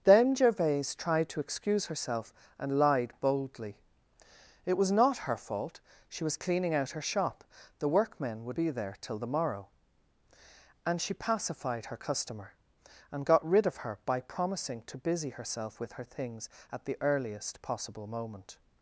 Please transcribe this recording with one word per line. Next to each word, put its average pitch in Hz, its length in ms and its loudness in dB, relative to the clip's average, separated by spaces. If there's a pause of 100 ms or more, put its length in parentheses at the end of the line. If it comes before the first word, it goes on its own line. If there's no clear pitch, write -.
Then 240 320 10
Gervaise 165 600 2
tried 160 340 0
to - 100 -4
excuse 208 460 -2
herself 120 480 -6 (240)
and 139 220 0
lied 139 420 4
boldly; 135 600 -2 (840)
it 180 80 0
was 190 180 2
not 233 380 4
her 113 80 0
fault, 110 420 -6 (300)
she - 140 -8
was 156 180 -4
cleaning 180 320 0
out 139 180 0
her 151 120 -8
shop, 175 400 -2 (340)
the 147 100 -2
workmen 143 560 0
would 120 140 -6
be 165 160 0
there 107 320 -4
till 110 160 -6
the 117 160 -4
morrow; 123 380 -2 (1120)
and 170 160 0
she - 120 -4
pacified 143 720 -4
her 117 120 -10
customer - 560 -6 (560)
and 139 160 -6
got 165 180 6
rid 196 220 4
of 170 120 -2
her 110 280 -6
by 127 140 0
promising 175 640 -6
to - 160 -12
busy 160 320 -2
herself 110 500 -8
with 117 120 -6
her 123 120 -10
things 117 460 -8 (200)
at 123 140 -10
the 135 160 -4
earliest 127 640 -2
possible 110 420 -8
moment. 110 540 -8 (220)